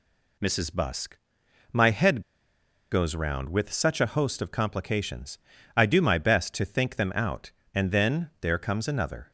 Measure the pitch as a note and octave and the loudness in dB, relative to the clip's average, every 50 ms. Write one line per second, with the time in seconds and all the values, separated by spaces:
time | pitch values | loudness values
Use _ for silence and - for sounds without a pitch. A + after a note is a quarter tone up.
0 | _ _ _ _ _ _ _ _ G2+ F#2+ - - E2+ D2 - F2+ D#2 C2 - - | _ _ _ _ _ _ _ _ -2 -2 0 -2 -4 -4 -2 -4 -4 -4 -6 -8
1 | - - - _ _ _ _ _ _ _ _ _ _ _ - A#2 A2+ A2+ G#2 - | -12 -12 -16 _ _ _ _ _ _ _ _ _ _ _ 2 4 4 4 4 4
2 | E3 G3 D3+ A2 - _ _ _ _ _ _ _ _ _ _ _ _ _ - F#2+ | 2 2 2 2 -6 _ _ _ _ _ _ _ _ _ _ _ _ _ 2 2
3 | F2 D#2+ D#2+ D#2+ D#2+ D2 C#2 C2+ C2+ C#2+ E2+ G#2 G#2 - - - - D#3+ - - | 2 2 0 -2 -2 -2 -2 -4 -6 -2 -2 -2 -2 -2 -4 0 0 0 2 2
4 | B2+ A2 - D3+ D3 B2 - - G#2+ F#2 - - A2 G#2 - G2 - - A2 G#2 | -2 0 0 -2 -2 -2 -2 -6 -8 -6 -2 -4 -4 -2 -2 -6 -4 -2 -4 -4
5 | G2 - - A#1+ B1+ - - _ _ _ - - - _ _ A#2 A2+ G#2 A#2 F#3+ | -2 -6 -10 -12 -12 -14 -16 _ _ _ -20 -20 -20 _ _ 4 4 6 4 4
6 | F3 A#2 F2 E2 D#2 A2 A2 F#2 - - - - G2+ - - C3 B2+ B2 - - | 4 4 2 4 4 4 4 4 2 -4 -6 -6 -6 -2 -2 -2 -2 -2 -2 -2
7 | G#2 F#2 E2+ G2+ A#2 F#2+ C2 - - - _ _ _ _ - G2 G2 F#2 G2 G2+ | -4 -2 -2 -2 -2 -2 -4 -6 -10 -20 _ _ _ _ -2 -2 0 2 2 2
8 | G2+ A2+ C#3 E3 F3 D3 _ _ - E2+ E2+ E2+ - - G2+ G#2+ A2 - D3 B2+ | 2 2 0 -2 -4 -6 _ _ -2 0 0 0 0 -4 -4 -2 -2 -4 -2 -2
9 | E2+ C2+ - A1+ - _ | -2 -4 -4 -12 -14 _